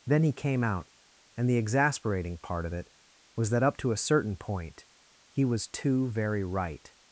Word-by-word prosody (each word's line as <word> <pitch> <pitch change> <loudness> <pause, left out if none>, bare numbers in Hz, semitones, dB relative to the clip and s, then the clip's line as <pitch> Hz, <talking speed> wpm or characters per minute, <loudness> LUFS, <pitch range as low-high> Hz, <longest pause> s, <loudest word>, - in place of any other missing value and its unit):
Then 150 +4 +5
he 155 - +5
came 135 -2 -1
out, 105 -6 -1 0.5
and 120 +1 +1
the 125 - +4
exasperating 110 -7 +1
part 85 0 -5
of 85 +1 -5
it 85 0 -8 0.4
was 115 -2 0
that 120 +2 +3
up 140 - +4
to 125 - 0
a 110 - -1
certain 110 -7 +3
point 90 -6 -8 0.5
he 135 - +2
was 115 -5 +1
too 130 -2 +1
very 105 -3 -1
right. 90 -4 -5
115 Hz, 185 wpm, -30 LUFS, 95-130 Hz, 0.5 s, Then